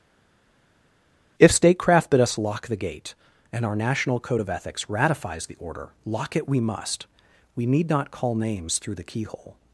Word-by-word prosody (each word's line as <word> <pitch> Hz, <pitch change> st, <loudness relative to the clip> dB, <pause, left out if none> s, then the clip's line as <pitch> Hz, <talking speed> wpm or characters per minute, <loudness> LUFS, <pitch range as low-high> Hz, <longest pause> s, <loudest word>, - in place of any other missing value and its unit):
If 165 Hz, -, +11 dB
statecraft 175 Hz, -1 st, +5 dB
bid 140 Hz, -, +5 dB
us 120 Hz, -2 st, +3 dB
lock 105 Hz, +2 st, -5 dB
the 115 Hz, -, -3 dB
gate, 100 Hz, -, -9 dB, 0.4 s
and 115 Hz, +1 st, -4 dB
our 105 Hz, -2 st, -2 dB
national 125 Hz, +3 st, 0 dB
code 120 Hz, -1 st, -2 dB
of 105 Hz, -3 st, -4 dB
ethics 90 Hz, -, -6 dB
ratifies -, -, -1 dB
the -, -, -17 dB
order, -, -, -12 dB, 0.2 s
lock 110 Hz, +9 st, -5 dB
it 155 Hz, -, -3 dB
we 135 Hz, -2 st, +1 dB
must, 110 Hz, -3 st, -4 dB, 0.5 s
we 120 Hz, -1 st, -2 dB
need 155 Hz, +6 st, +2 dB
not 145 Hz, -3 st, 0 dB
call 125 Hz, -2 st, -4 dB
names 105 Hz, -7 st, -2 dB
through 105 Hz, -, -9 dB
the 90 Hz, -, -12 dB
keyhole. 110 Hz, +2 st, -11 dB
115 Hz, 175 wpm, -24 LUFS, 110-140 Hz, 0.5 s, If